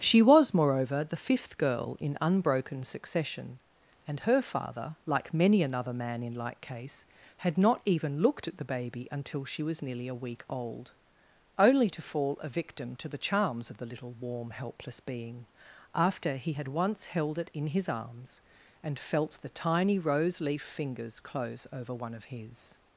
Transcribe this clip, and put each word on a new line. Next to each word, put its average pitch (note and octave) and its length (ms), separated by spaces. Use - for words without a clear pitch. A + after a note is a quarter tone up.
She A3+ 200
was, C#4+ 280
moreover, C#3 520
the D3+ 200
fifth - 360
girl B2+ 400
in C#3+ 200
unbroken D3 640
succession, B2+ 760
and C#3+ 140
her B3+ 200
father, - 540
like - 260
many F#3 300
another B2+ 320
man A#2+ 300
in A#2+ 100
like A#2 260
case, B2+ 460
had E3+ 180
not G#3 300
even D3+ 340
looked B3+ 280
at - 100
the C#3 80
baby B2 460
until C#3 340
she - 160
was D#3 220
nearly B2 240
a B2+ 80
week A#2+ 340
old, A#2+ 440
only A#3+ 320
to - 120
fall C#3+ 380
a - 80
victim B2+ 480
to C#3 140
the C#3+ 80
charms C#3+ 520
of A2+ 100
the B2 80
little B2 260
warm, A#2+ 380
helpless - 500
being A#2+ 460
after E3 440
he D3+ 160
had C#3 160
once F3 380
held D#3 340
it E3+ 120
in D3+ 140
his E3+ 220
arms A#2 520
and D3 160
felt - 420
the - 80
tiny F#3 480
rose D#3+ 420
leaf D3 220
fingers A#2+ 560
close A#2 540
over B2+ 200
one A#2 220
of A2 120
his. A#2 520